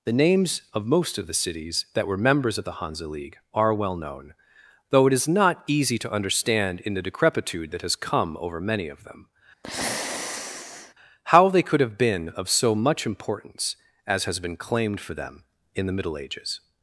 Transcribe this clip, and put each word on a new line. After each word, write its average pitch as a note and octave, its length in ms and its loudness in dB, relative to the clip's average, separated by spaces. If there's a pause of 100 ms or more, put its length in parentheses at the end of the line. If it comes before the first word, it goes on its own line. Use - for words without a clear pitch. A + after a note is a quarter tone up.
The A2+ 100 -2
names F3 500 4 (100)
of G#2 140 -4
most D#3 320 2
of F2+ 80 -8
the E2 60 -6
cities E2 600 -4
that G2+ 140 0
were G2 100 -2
members B2 400 2
of G2+ 80 -8
the - 120 -8
Hansa D#2+ 280 -8
League D2 320 -10 (160)
are A2 200 4
well G2+ 220 -2
known, D2 380 -10 (560)
though C3+ 160 8
it C3+ 80 6
is B2+ 140 0
not F3+ 400 2
easy C3+ 320 2
to - 120 -6
understand G2+ 680 0
in G#2 160 -4
the F#2+ 80 -4
decrepitude F#2+ 680 -2
that E2+ 140 -8
has F2+ 120 -2
come F#2 440 -2
over E2 200 -6
many G2 280 -4
of C#2+ 160 -14
them, - 240 -20 (2000)
how F#3 260 8
they F#3 120 6
could D3+ 200 2
have A2 160 0
been F#2+ 320 2
of F#2 180 -8
so A2+ 260 2
much B2 320 0
importance - 680 -6 (320)
as F#2+ 160 0
has F2+ 160 -4
been F2 160 -8
claimed A2 460 -2
for - 120 -10
them C#2+ 300 -12 (320)
in F#2+ 100 -2
the F#2 60 -2
Middle F2+ 240 -4
Ages. - 460 -10 (200)